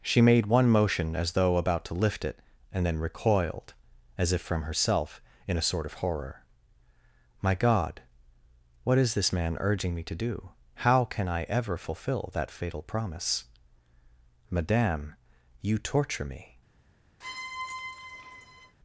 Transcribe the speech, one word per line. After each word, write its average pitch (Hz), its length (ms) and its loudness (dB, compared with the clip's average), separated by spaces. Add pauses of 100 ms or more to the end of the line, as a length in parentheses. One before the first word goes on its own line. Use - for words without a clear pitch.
She - 200 4
made 117 260 8
one 123 220 4
motion 101 460 2
as 85 180 -2
though 90 240 4
about 85 280 0
to - 80 -8
lift 101 320 -2
it, - 160 -8 (300)
and 90 140 0
then 80 140 0
recoiled, 87 760 -2 (440)
as 87 140 2
if 87 100 2
from 82 220 -2
herself, 80 580 -2 (260)
in 87 100 0
a 80 100 -2
sort 80 180 -2
of - 80 -8
horror. 76 500 -4 (960)
"My 95 140 2
God! 98 460 2 (840)
What 127 140 4
is 127 180 2
this - 180 0
man 82 260 0
urging 92 340 0
me 85 100 -6
to - 120 -8
do? 110 360 -6 (240)
How 123 280 4
can 101 240 -2
I 85 160 0
ever 104 340 -2
fulfill 98 560 -4
that 78 180 -4
fatal 80 320 -6
promise?" 98 640 -6 (1040)
"Madame, 85 640 0 (460)
you 107 180 0
torture - 460 -2
me!" - 300 -12 (2250)